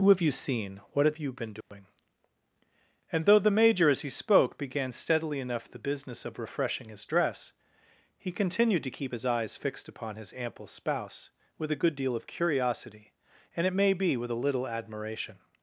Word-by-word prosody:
Who 195 Hz, -, +6 dB
have 195 Hz, -2 st, +8 dB
you 155 Hz, -3 st, +4 dB
seen? 110 Hz, -8 st, -1 dB
what 145 Hz, +1 st, +4 dB
have 155 Hz, +1 st, +2 dB
you 145 Hz, -3 st, -3 dB
been 115 Hz, -4 st, -7 dB
doing?" 100 Hz, -2 st, -15 dB, 1.3 s
And 160 Hz, 0 st, 0 dB
though 205 Hz, +1 st, +11 dB
the 210 Hz, +1 st, +4 dB
major 220 Hz, -5 st, +6 dB
as 140 Hz, -1 st, +4 dB
he 145 Hz, -, -4 dB
spoke 195 Hz, +8 st, +4 dB
began 135 Hz, -2 st, -3 dB
steadily 160 Hz, +1 st, 0 dB
enough 125 Hz, -3 st, -4 dB
the 125 Hz, +1 st, -11 dB
business 140 Hz, -4 st, -4 dB
of -, -, -8 dB
refreshing 110 Hz, -, -3 dB
his 105 Hz, -1 st, -9 dB
dress, -, -, 0 dB, 0.6 s
he 185 Hz, -, -5 dB
continued 190 Hz, 0 st, +2 dB
to 130 Hz, -, -6 dB
keep 135 Hz, -3 st, -5 dB
his 120 Hz, 0 st, -4 dB
eyes 120 Hz, -3 st, +1 dB
fixed -, -, -4 dB
upon 110 Hz, -2 st, -8 dB
his 110 Hz, -1 st, -8 dB
ample 120 Hz, -2 st, -7 dB
spouse, -, -, -4 dB, 0.3 s
with 155 Hz, -1 st, -2 dB
a 145 Hz, -, -4 dB
good 165 Hz, -4 st, +3 dB
deal 130 Hz, -3 st, -1 dB
of 115 Hz, -, -6 dB
curiosity, 125 Hz, -9 st, -1 dB, 0.5 s
and 170 Hz, +2 st, +2 dB
it 185 Hz, -, +1 dB
may 195 Hz, 0 st, +4 dB
be, 185 Hz, -7 st, +1 dB
with 120 Hz, 0 st, -4 dB
a 115 Hz, -, -1 dB
little 130 Hz, -1 st, 0 dB
admiration. 110 Hz, -1 st, -6 dB
135 Hz, 190 wpm, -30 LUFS, 115-170 Hz, 1.3 s, though